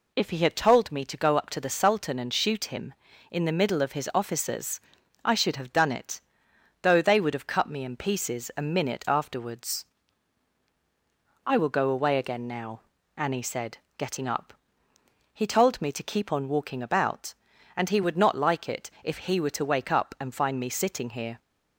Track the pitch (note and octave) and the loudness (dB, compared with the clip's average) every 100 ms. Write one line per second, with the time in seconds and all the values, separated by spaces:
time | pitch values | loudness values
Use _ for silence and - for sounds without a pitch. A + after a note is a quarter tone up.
0 | _ - - E3 E3+ - G#3+ A#3+ - C#3+ | _ -4 -2 0 0 4 8 8 6 -6
1 | C3+ - D#3 D3 - - C3 - G3 A3 | -6 0 2 2 0 -8 -6 2 2 2
2 | - B2+ B2 - G#3 A3 - C3+ A2 - | -4 -6 -4 -2 0 -2 -4 -8 -10 -16
3 | _ - - F3 D#3+ E3 G3+ E3 C3+ D3 | _ -20 -10 -2 0 2 2 2 0 -2
4 | B2+ - - D#3+ - A2+ - - _ _ | -2 -2 -2 -4 -4 -6 -6 -10 _ _
5 | _ _ - A3 - C#3 B2+ D#3+ D#3 B2 | _ _ 0 2 0 -2 -2 2 2 0
6 | - - _ _ _ _ _ _ F3+ F3 | -8 -14 _ _ _ _ _ _ 4 6
7 | E3 G#3 D#3 C#3+ - - - C#3+ B2+ B2 | 6 4 2 -2 -2 -2 -2 -4 -8 -4
8 | G3 G3+ - B2 A#2+ - D3 F3+ C#3 B2 | -2 -2 -2 -4 -6 -6 -2 0 0 -2
9 | - C#3+ - B2+ A#2 A#2 - - - _ | 0 0 0 -8 -8 -10 -8 -8 -8 _
10 | _ _ _ _ _ _ _ _ _ _ | _ _ _ _ _ _ _ _ _ _
11 | _ _ _ _ - C4 D3+ C#3+ C3+ C3 | _ _ _ _ 0 2 4 2 2 2
12 | D3 C#3 B2+ A#2+ A#2+ A#2+ A2+ A2+ _ _ | 2 2 0 -6 -6 -8 -10 -12 _ _
13 | _ - C#3+ C3 A#2 B2+ A#2 - _ - | _ -6 -4 -2 -4 -6 -6 -10 _ -10
14 | C#3+ - C3 A2+ _ - _ _ _ _ | -8 -6 -4 -4 _ -20 _ _ _ _
15 | _ _ _ - G#3+ G#3+ B3 B3 D3 - | _ _ _ -4 2 6 6 4 -6 -6
16 | - G#3 G3+ D3 C3+ D3 - B2+ A#2+ F#3+ | -4 -4 -2 -2 0 -2 -2 -8 -2 0
17 | C3+ - - - _ _ - - F3+ G#3 | 0 -4 -12 -16 _ _ -12 -4 0 2
18 | F3 E3 G#3 C3+ D3 E3+ - - - - | 2 4 2 4 0 0 -4 -8 -10 -10
19 | - D#3 - F#3 D3 - C#3+ C#3 - D#3 | -8 -8 -2 0 0 -2 -2 -2 2 0
20 | - - C3 - C#3 C3 B2 - C3 - | 0 -8 -10 -2 -2 0 -4 -2 -4 -4
21 | A#2+ A#2 A2+ A#2 _ _ _ | -8 -6 -8 -10 _ _ _